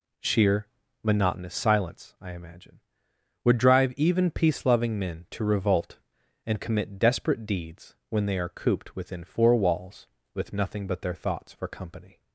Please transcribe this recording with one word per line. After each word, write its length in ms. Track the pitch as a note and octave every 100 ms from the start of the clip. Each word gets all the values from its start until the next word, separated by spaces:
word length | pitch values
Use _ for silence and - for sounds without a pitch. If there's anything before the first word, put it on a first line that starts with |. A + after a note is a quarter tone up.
| _ _
Sheer 480 | - - G2+ G2+ - _ _ _
monotonous 520 | G#2+ G#2 F#2 F2 F2
silence, 600 | - A2 G#2+ F2 F2 - _
I 100 | F#2
imagine, 480 | F2 E2+ F2+ - - _ _ _ _ _ _
would 140 | A#2+ A#2+
drive 360 | B2+ C3 C3
even 380 | C3 D#3+ F3+ F3+
peace 340 | - D#3+ -
loving 340 | C3 A#2+ A#2 G#2+
men 260 | F#2 E2 E2+
to 120 | -
revolt 540 | G#2+ G#2 G2+ F2+ - - _ _ _ _
and 160 | - A2
commit 380 | - A2 G#2 G2
desperate 460 | A2+ - - C3+
deeds 500 | G#2+ F#2+ D#2+ D#2+ - _ _
when 160 | G#2+
they 140 | G2+ F#2+
are 100 | F2
cooped 460 | - - F#2+ -
within 300 | - F2 F2
four 300 | E2+ - A#2
walls 520 | A#2+ F#2+ F2 F#2 - - _ _
with 200 | G2 F2+
nothing 340 | G2+ G2 G#2 G2
but 140 | F#2
their 140 | F#2
thoughts 380 | F2 G2+ F2 -
for 160 | - F2+
company. 520 | - F2 G2+ - _ _